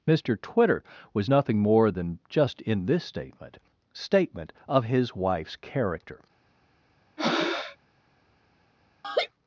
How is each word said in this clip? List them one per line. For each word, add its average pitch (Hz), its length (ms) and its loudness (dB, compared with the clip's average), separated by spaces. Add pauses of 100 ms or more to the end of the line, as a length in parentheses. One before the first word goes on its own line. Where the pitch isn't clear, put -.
Mister 156 280 2
Twitter 180 480 2 (300)
was 104 160 0
nothing 131 320 2
more 107 320 6
than 85 380 -6
just - 320 0
in 101 260 -2
this 165 180 0
statement - 540 -14 (340)
statement - 600 -2 (160)
of 135 160 2
his 127 280 0
wife's 92 440 -4
character. - 680 -6 (3250)